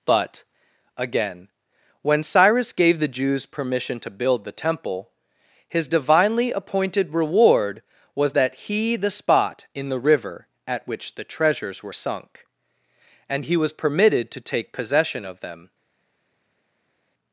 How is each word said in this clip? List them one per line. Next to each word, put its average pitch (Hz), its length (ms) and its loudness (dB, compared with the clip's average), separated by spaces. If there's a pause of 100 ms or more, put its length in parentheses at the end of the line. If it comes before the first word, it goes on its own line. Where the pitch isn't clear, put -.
But, 107 380 0 (540)
again, 107 500 -4 (540)
when 151 220 2
Cyrus 208 500 4
gave 170 260 4
the 151 80 0
Jews 135 380 -2
permission 127 560 -6
to - 80 -10
build 117 340 -2
the 101 80 -10
Temple, 110 580 -6 (580)
his 160 200 -2
divinely 175 680 2
appointed 190 640 -2
reward 156 680 2 (340)
was 143 180 0
that 131 240 0
he 220 400 -4
the 202 160 -2
spot 123 640 0
in 139 160 -8
the 131 100 -2
river 117 480 0 (200)
at 127 200 -6
which - 280 -8
the 107 80 -12
treasures 139 580 -2
were 98 120 -12
sunk, - 540 -10 (840)
and 139 160 -4
he 165 120 0
was 156 160 0
permitted 147 580 2
to 127 100 -10
take 117 320 -6
possession 127 520 -2
of 92 160 -12
them. 85 280 -14 (1600)